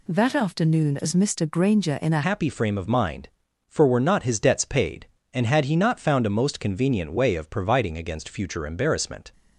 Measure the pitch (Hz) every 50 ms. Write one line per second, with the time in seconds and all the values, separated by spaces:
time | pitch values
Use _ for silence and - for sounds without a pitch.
0 | _ - 165 180 226 262 - 294 226 175 - - 165 160 160 160 156 147 139 -
1 | - 156 160 180 202 208 - - 165 156 - 165 180 202 214 214 180 160 139 101
2 | - 156 160 151 139 185 202 - 175 135 - - 117 107 101 101 90 98 120 127
3 | 107 82 67 65 - - _ _ _ _ _ _ _ _ _ - 156 131 123 120
4 | 127 160 190 185 - 123 117 104 - 135 113 - - _ - 135 101 76 - -
5 | - _ _ _ _ _ - 127 123 110 147 156 139 131 160 165 196 240 233 -
6 | - 160 143 127 117 104 101 110 127 147 - - - 104 95 95 131 139 131 98
7 | 82 71 82 120 131 127 92 80 78 _ - 107 92 98 120 135 113 85 78 82
8 | 82 85 80 78 - - - - 98 - - 85 76 73 82 87 127 156 127 76
9 | - - - - - - _ _ _ _ _